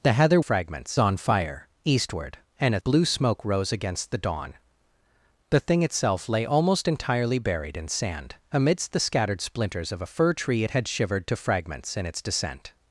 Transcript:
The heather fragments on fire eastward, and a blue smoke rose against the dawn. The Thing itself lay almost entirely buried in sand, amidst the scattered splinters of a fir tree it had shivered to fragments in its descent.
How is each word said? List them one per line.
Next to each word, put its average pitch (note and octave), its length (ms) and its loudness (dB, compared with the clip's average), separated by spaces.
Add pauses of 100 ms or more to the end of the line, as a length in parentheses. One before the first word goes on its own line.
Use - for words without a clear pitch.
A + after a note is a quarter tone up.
The C3 100 4
heather D#3 280 6
fragments E2+ 600 -2
on G2+ 200 4
fire F2 500 -2 (160)
eastward, G#2 540 -2 (220)
and B2 160 2
a F#2+ 40 0
blue D3 280 4
smoke - 380 0
rose G2 280 0
against F#2 400 -4
the - 60 -4
dawn. D#2 380 -6 (960)
The D3+ 100 6
Thing E3+ 220 2
itself G#2+ 460 0
lay A2+ 180 0
almost E3+ 420 2
entirely B2 500 0
buried E2 400 -4
in D#2+ 100 -8
sand, D#2 480 -6 (160)
amidst D3 400 2
the - 80 -2
scattered G#2 400 0
splinters F#2+ 520 -4
of F#2 100 -8
a F2+ 40 -4
fir E3 280 2
tree A#2 300 0
it A2 80 0
had B2 180 -2
shivered G2 400 -2
to A#2+ 80 0
fragments E2+ 600 -4
in G2 80 -4
its E2+ 160 -6
descent. - 520 -6 (180)